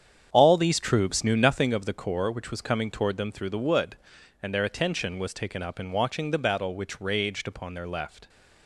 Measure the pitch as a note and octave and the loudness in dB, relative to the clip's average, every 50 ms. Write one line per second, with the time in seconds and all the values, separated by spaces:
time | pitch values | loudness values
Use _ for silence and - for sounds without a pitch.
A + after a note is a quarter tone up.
0 | _ - _ - - - - B2 C#3 D#3 F3+ E3 E3+ E3+ D#3+ - - - C3 A2 | _ -20 _ -20 -18 4 8 8 10 10 8 6 4 2 2 0 0 2 4 4
1 | F#2+ F#2 - - - A2 A2+ A2+ A#2 C3+ C3+ - C#3 B2+ A#2 G#2 G2+ G#2+ - - | 4 2 0 0 0 2 4 6 6 4 4 4 0 2 2 0 -2 -4 -8 -6
2 | - G2+ F2 F2 F#2 A2 A#2 A#2+ - - A#2+ - - - A#2+ A2 A2+ G#2+ - - | -4 -2 -2 0 0 -2 -2 -4 -8 -8 -10 -10 -2 -2 -2 0 0 -4 -2 0
3 | G#2+ G2+ G2 G2 G#2 G#2+ - - G2+ F#2+ G2 G#2+ B2 D3+ E3 C3 E2 - - - | 0 0 0 -2 -4 -6 -6 -6 -6 -4 -4 -2 0 2 2 0 0 -2 -10 -20
4 | _ - - - - - _ _ - G2 G2 G2+ G2+ G2+ - - D#3+ F#3 E3+ - | _ -20 -20 -20 -20 -20 _ _ -8 -4 -2 0 -2 -2 -2 -2 -4 -2 -2 -4
5 | - F#2+ F2+ F#2 F#2 F#2 - - A2 F#2+ - F#2+ F2 F2 F2 - F#2 F#2 F#2 G2+ | -4 -4 -4 -4 -6 -6 -6 -6 -8 -6 -6 -6 -6 -6 -8 -8 -8 -4 -2 -2
6 | A#2 B2+ - - D#3 D3+ D#3 D#3 B2+ A2 G2+ G2 G2+ F#2 F2+ F#2+ G2 - - - | -2 -2 -2 -6 -4 -4 -4 0 0 0 0 0 -2 -4 -4 -6 -8 -8 -8 -6
7 | F#2+ G2 G#2 G#2 G2+ G#2 G2 - - - - - F#2 F2 F2+ F2 F2 F2 F2 E2 | -4 -2 0 0 0 -2 -4 -6 -10 -10 -10 -10 -12 -10 -10 -10 -8 -6 -6 -6
8 | D#2 - - - - _ _ - _ _ _ _ _ | -8 -8 -12 -20 -20 _ _ -20 _ _ _ _ _